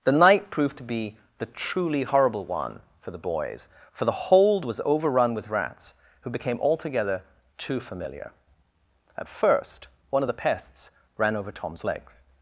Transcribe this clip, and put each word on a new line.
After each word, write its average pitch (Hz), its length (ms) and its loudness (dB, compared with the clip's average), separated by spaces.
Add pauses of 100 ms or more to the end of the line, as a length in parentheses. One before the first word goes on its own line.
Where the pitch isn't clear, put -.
The 131 80 4
night 180 380 6
proved 143 280 -2
to 127 60 -14
be 113 320 -6 (220)
the 117 100 -6
truly 156 560 -2
horrible 120 420 2
one 69 340 -4 (220)
for 107 100 -10
the 87 60 -12
boys, 76 500 -6 (260)
for - 120 -4
the 110 60 4
hold 196 540 4
was 117 180 -6
overrun 139 500 2
with 107 160 -6
rats, 98 440 -4 (280)
who - 80 -8
became 120 300 -4
altogether 120 640 0 (340)
too 135 220 -4
familiar. 71 520 -10 (840)
At - 100 -10
first - 600 2 (220)
one 139 140 0
of 127 60 -2
the 120 60 -4
pests - 600 -6 (260)
ran 107 180 0
over 101 160 -6
Tom's 82 320 -10
legs. - 380 -6 (200)